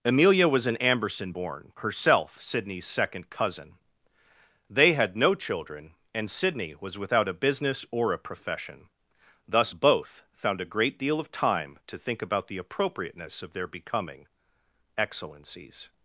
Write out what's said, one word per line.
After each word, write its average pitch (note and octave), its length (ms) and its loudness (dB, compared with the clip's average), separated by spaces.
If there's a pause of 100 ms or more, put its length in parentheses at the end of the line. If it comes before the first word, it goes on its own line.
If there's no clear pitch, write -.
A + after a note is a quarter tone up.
Amelia F3 440 6
was C3 180 4
an A#2+ 120 0
Amberson G#2+ 580 0
born, E2 420 -8
herself, G#2 680 2
Sydney's F#2+ 460 -6
second - 440 -4
cousin: F2 420 -4 (960)
they D3 220 8
had G#2+ 240 2
no D#3+ 180 4
children, D#2 560 -6 (240)
and A2 160 -2
Sydney G#2+ 480 -4
was G2 180 -10
without G2+ 300 2
a F#2 60 -2
business C3+ 580 -2
or A#2 220 0
a D#2+ 120 -6
profession; D#2+ 580 -10 (680)
thus A2+ 240 2
both G2 540 2 (100)
found G2 260 -4
a E2+ 120 -8
great A2+ 260 -2
deal D3 200 -2
of D3+ 140 -8
time E2 540 -2
to - 100 -12
think A#2 260 -6
about G2 260 -2
the G2 100 -8
appropriateness F2 840 -6
of F2+ 120 -14
their F2+ 140 -4
becoming E2 580 -8 (720)
Excellencies. D2+ 880 -8 (160)